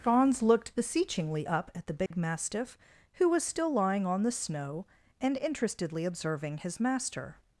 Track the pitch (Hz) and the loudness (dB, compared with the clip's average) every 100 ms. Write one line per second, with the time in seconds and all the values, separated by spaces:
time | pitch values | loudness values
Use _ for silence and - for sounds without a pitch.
0 | 240 240 269 247 220 233 - - 233 320 | 4 6 6 4 6 4 4 -4 0 0
1 | 381 - 156 156 156 165 - 170 - 151 | 0 -2 -2 -2 0 -2 -2 -12 -8 -4
2 | 190 175 165 165 - 208 247 - - - | -2 0 -2 -2 -4 -4 -6 -12 -20 -20
3 | _ - 359 339 - - 330 254 190 196 | _ 2 4 4 0 -2 0 2 2 2
4 | 185 185 226 - - 151 139 156 - _ | 0 0 0 -2 -6 -6 -6 -8 -12 _
5 | _ _ 262 269 320 294 226 - 165 160 | _ _ -2 0 -2 0 -2 -2 -4 -2
6 | 175 175 160 151 147 151 180 - 247 262 | -4 -4 -4 -4 -4 -6 -8 -2 0 0
7 | - - - - _ _ | -4 -8 -10 -16 _ _